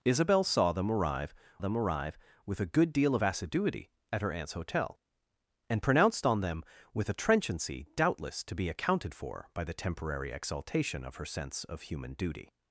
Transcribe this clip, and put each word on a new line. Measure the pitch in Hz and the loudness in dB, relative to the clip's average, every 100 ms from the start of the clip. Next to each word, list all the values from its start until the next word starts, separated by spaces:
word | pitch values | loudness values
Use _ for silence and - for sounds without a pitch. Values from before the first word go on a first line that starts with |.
Isabel | 123 127 165 190 | 4 4 6 4
saw | 190 - 90 | 4 4 4
them | 87 98 | 4 0
arrive | 110 80 69 73 - - - | 2 2 0 -4 -10 -20 -6
them | 98 113 | -2 0
arrive | 104 76 73 - - _ | 0 0 -4 -8 -20 _
with | - 98 | -8 -4
a | |
good | 92 156 165 | 2 4 4
deal | 147 143 | 4 4
of | 120 | 4
assiduity | 98 - 87 175 202 73 - _ _ | 2 0 -4 0 0 -4 -12 _ _
at | 107 | -2
her | 104 | -2
aunt's | 82 76 | -2 -6
hotel, | 85 85 170 104 - _ _ _ _ _ _ _ | -8 -4 -4 -4 -8 _ _ _ _ _ _ _
and | 110 | 0
pronounced | - 135 208 - 131 | 4 6 6 4 2
on | 107 | 2
them | 92 82 - - - | 0 -4 -8 -20 -8
with | 113 104 | -4 -2
a | |
trenchancy | 101 - 220 - 82 - 65 69 - | 0 4 4 4 -4 -4 -8 -8 0
doubtless | 165 - 73 - | 0 0 -8 -8
to | - 85 | -8 -4
be | 87 | -2
accounted | 78 - 185 82 | -2 0 0 0
for | - 65 50 - | -8 -10 -10 -8
by | - | -6
the | 85 | -6
temporary | - 95 85 78 71 67 | -4 -4 -2 -4 -4 -4
exaltation | 65 - 71 - 165 - 73 | -6 -6 -6 -2 -2 -2 -6
of | 65 - | -8 -10
her | 76 | -8
sense | - 69 - - | -6 -6 -8 -10
of | 82 | -12
human | - 80 64 | -8 -8 -6
duty. | 67 90 76 50 _ _ | -6 -6 -6 -14 _ _